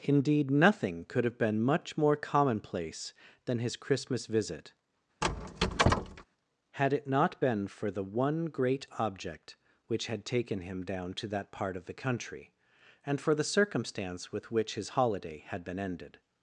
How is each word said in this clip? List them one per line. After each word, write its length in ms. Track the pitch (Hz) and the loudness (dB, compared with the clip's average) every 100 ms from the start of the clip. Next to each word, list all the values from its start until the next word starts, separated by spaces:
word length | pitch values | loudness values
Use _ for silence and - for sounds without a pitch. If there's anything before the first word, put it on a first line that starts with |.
Indeed 460 | - 143 139 151 135 | 4 4 6 2 4
nothing 560 | 143 180 214 101 85 | 8 8 6 -2 -4
could 200 | 85 127 | -4 0
have 120 | 120 113 | 0 2
been 240 | 113 107 | 2 4
much 340 | 120 165 - | 2 0 0
more 200 | - 147 | 2 4
commonplace 960 | 147 - 143 143 107 - 95 82 - - - - _ | 4 2 4 4 2 -2 -6 -6 -8 -14 -14 -20 _
than 140 | - 120 | -4 -2
his 160 | 117 | -2
Christmas 500 | - - 131 - 123 | -6 -2 -2 0 -6
visit, 480 | - 110 95 78 - _ _ _ _ _ - - - - - - - - - - - _ _ _ _ | 0 0 0 -8 -12 _ _ _ _ _ -4 -4 -10 -4 -4 2 2 2 -2 -16 -20 _ _ _ _
had 220 | - 139 | 0 2
it 140 | 139 135 | 2 0
not 340 | 135 175 - | 2 2 2
been 280 | 135 110 98 | 0 0 -4
for 220 | - 107 | -4 -4
the 140 | 95 | -4
one 420 | 98 107 135 160 165 | -4 0 0 0 -4
great 400 | 143 127 135 - - | 0 0 0 -4 -4
object 580 | 110 95 90 78 - - _ _ _ | -4 -2 -10 -12 -18 -20 _ _ _
which 200 | 113 - | -4 -2
had 180 | 110 - | -6 -2
taken 340 | 123 117 104 | -2 -2 -6
him 240 | 87 92 | -6 -8
down 300 | 90 95 90 | -6 -6 -6
to 140 | 95 107 | -8 -4
that 240 | 101 98 | -4 -6
part 260 | - 98 92 | -6 -4 -4
of 80 | 87 | -10
the 80 | |
country, 580 | - 131 117 - 71 73 _ _ _ - _ - | -6 -4 -4 -6 -12 -16 _ _ _ -20 _ -4
and 160 | 143 | -2
for 120 | - | 2
the 100 | 151 | 2
circumstance 880 | 143 - 202 135 110 - 92 90 - | 2 2 2 0 -4 -6 -6 -8 -6
with 200 | 104 - | -8 0
which 220 | 113 107 | 0 0
his 160 | - 95 | -4 -2
holiday 540 | - 123 95 85 76 - | 2 2 0 -6 -12 -8
had 160 | 98 | -8
been 160 | 87 90 | -6 -4
ended. 380 | 98 85 69 - _ _ | -4 -6 -10 -20 _ _